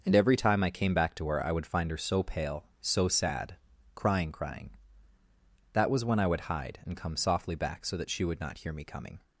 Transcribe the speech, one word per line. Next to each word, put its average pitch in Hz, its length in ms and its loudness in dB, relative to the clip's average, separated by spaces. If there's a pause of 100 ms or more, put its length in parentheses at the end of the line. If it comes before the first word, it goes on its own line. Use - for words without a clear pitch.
And 95 100 4
every 104 200 8
time 104 280 4
I 90 60 2
came 95 240 0
back 82 220 2
to 80 140 -4
her 73 160 0
I 82 60 0
would 82 140 0
find 85 260 -2
her 80 60 -4
so 95 260 0
pale, 73 420 -4 (160)
so - 260 2
sad, - 480 -2 (400)
crying 92 360 0
crying. 71 400 -10 (1000)
That 107 160 4
was 131 140 0
when 113 160 2
I 98 80 4
would 85 140 2
hide - 440 -6
and 90 120 -6
come 80 180 -6
softly 87 400 0
back 78 300 -6
so - 120 -4
that 82 120 -4
she - 160 -2
would 85 160 -2
not 76 180 -8
hear 82 140 -6
me 73 100 -8
coming. - 360 -12 (220)